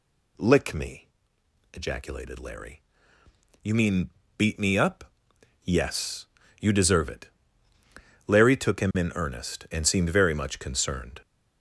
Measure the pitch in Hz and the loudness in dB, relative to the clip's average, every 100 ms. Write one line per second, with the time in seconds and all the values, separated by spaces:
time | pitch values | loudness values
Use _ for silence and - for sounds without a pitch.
0 | _ _ _ - 104 139 - 80 67 - | _ _ _ -4 4 4 2 -8 -8 -12
1 | _ _ _ _ _ _ _ - 76 64 | _ _ _ _ _ _ _ -12 -8 -8
2 | - 65 65 64 62 52 52 - _ _ | -10 -12 -12 -14 -14 -14 -16 -20 _ _
3 | _ _ _ _ _ _ 104 110 110 92 | _ _ _ _ _ _ -2 2 2 2
4 | 82 _ _ - 107 104 98 98 170 - | -2 _ _ 0 0 2 0 2 0 -2
5 | - _ _ _ _ _ - 87 69 - | -20 _ _ _ _ _ 0 0 0 -6
6 | - - - _ _ _ 208 202 90 87 | -8 -10 -16 _ _ _ 0 2 4 2
7 | 76 - - _ _ _ _ _ _ - | 0 -10 -20 _ _ _ _ _ _ -20
8 | _ _ - 104 117 131 - 98 95 92 | _ _ 2 6 6 4 0 0 0 0
9 | 87 85 78 62 - - - 82 78 95 | -2 -4 -6 -6 -12 -14 -8 -4 0 0
10 | 85 98 92 76 67 - - 65 - 65 | 2 2 2 0 -6 -8 -8 -4 -4 -6
11 | 60 - _ _ _ _ | -12 -20 _ _ _ _